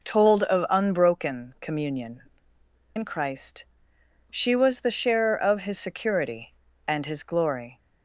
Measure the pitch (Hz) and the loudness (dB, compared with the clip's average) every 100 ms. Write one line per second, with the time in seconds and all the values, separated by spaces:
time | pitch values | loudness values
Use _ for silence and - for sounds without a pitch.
0 | - 220 214 208 202 185 170 190 202 180 | 0 4 6 4 2 0 2 0 2 4
1 | 175 175 147 127 123 - - 151 147 135 | 4 2 -4 -6 -12 -14 -6 -4 -4 -4
2 | 117 123 - _ _ _ _ _ _ 226 | -8 -14 -20 _ _ _ _ _ _ -10
3 | 220 156 143 135 - - - _ _ _ | -8 -4 -4 -4 -8 -8 -16 _ _ _
4 | _ _ _ - 247 247 262 254 247 - | _ _ _ -2 2 4 4 2 -2 0
5 | 247 226 220 220 196 208 190 196 185 - | 0 2 2 2 2 0 -2 -4 -4 -4
6 | 220 190 131 113 120 _ _ _ - 151 | -2 0 -2 -6 -14 _ _ _ -4 -4
7 | 147 151 - 170 160 131 120 127 _ _ | -4 -8 -2 0 0 -2 -8 -18 _ _